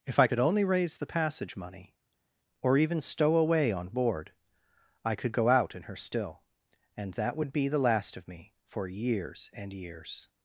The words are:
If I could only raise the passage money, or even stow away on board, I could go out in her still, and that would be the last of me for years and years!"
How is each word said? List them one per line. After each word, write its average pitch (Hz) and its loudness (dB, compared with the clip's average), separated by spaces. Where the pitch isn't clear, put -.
If 127 0
I 131 8
could 120 2
only 185 2
raise 185 0
the 143 -6
passage 156 -4
money, 90 -12
or 127 4
even 156 2
stow 156 4
away 160 4
on 92 -4
board, 107 -2
I 113 0
could 113 -2
go 113 2
out 123 4
in 87 -12
her 101 -10
still, 95 -4
and 101 -6
that 120 -2
would 147 -4
be 139 0
the 143 0
last 113 2
of 90 -14
me 87 -14
for 98 -6
years 98 -4
and 101 -10
years!" 85 -10